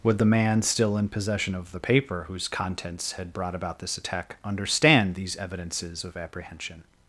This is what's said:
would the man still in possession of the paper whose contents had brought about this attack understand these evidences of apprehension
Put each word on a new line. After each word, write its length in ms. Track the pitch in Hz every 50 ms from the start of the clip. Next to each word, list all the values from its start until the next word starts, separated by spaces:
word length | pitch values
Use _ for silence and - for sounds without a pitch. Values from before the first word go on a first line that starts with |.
| -
would 140 | 113 107
the 80 | 104 110
man 380 | 107 110 113 110 110 110 110 104
still 340 | - - - 113 107 101
in 120 | 104 104 98
possession 440 | - 107 98 107 104 98 - 98 92
of 180 | 92 87 90
the 80 | - 87
paper 460 | - - 123 139 135 - 92 87 85
whose 200 | 90 95 90 -
contents 640 | - - - 101 92 90 - - 87 87 85 - - -
had 200 | - 92 87 -
brought 200 | 95 92 90 87
about 260 | 90 92 87 82 -
this 200 | - 87 - -
attack 380 | - - - 90 85 _ - _ -
understand 720 | - - 98 101 - - - - 156 156 127 101 92 87
these 240 | 92 98 90 -
evidences 680 | 85 98 90 95 90 87 85 - - 92 85 85 85 -
of 100 | 90 -
apprehension 680 | 87 85 80 - 90 82 - 87 78 - - 82 82 80 _ _ _ _